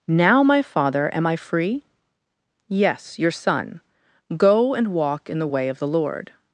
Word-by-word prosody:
"Now, 175 +11 +5
my 285 0 +5
father, 145 - -1
am 160 +1 -1
I 165 - 0
free?" 175 - -3 0.8
"Yes, 195 -2 -1
your 170 +1 +2
son, - - -3 0.5
go 210 +9 +4
and 235 -6 -1
walk 150 -2 -3
in 160 - -5
the 160 - -2
way 135 -3 -2
of 130 - -7
the 145 - -3
Lord." 150 -1 -3
165 Hz, 165 wpm, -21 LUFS, 150-210 Hz, 0.8 s, Now